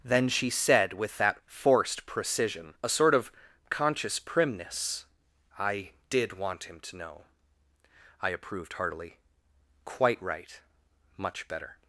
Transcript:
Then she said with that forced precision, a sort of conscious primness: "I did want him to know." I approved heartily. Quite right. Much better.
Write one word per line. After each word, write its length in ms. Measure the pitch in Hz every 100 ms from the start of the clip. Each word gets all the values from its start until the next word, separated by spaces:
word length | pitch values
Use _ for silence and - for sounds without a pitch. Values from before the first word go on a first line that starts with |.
Then 260 | 120 123 127
she 200 | - 127
said 440 | - - 123 95
with 240 | 92 107 -
that 220 | 104 -
forced 600 | _ - 139 123 - -
precision, 680 | - - 98 - 110 85 80 -
a 60 | 117
sort 240 | - 160
of 180 | 135 113 - - _ _
conscious 500 | - 151 151 107 -
primness: 880 | - 170 151 101 87 - - - - _ _ _ _ -
"I 340 | 101 101 95 _ _
did 240 | 127 113
want 300 | 92 95 90
him 160 | - 85
to 160 | - 92
know." 280 | 82 76 _ _ _ _ _ _ _ _ - _
I 80 | 95
approved 440 | 87 - 98 82
heartily. 440 | - 90 80 85 - _ _ _ _ _ _
Quite 380 | - - 127 113
right. 380 | 92 80 - - _ _ _ _ _ -
Much 320 | 95 - -
better. 300 | 80 71 -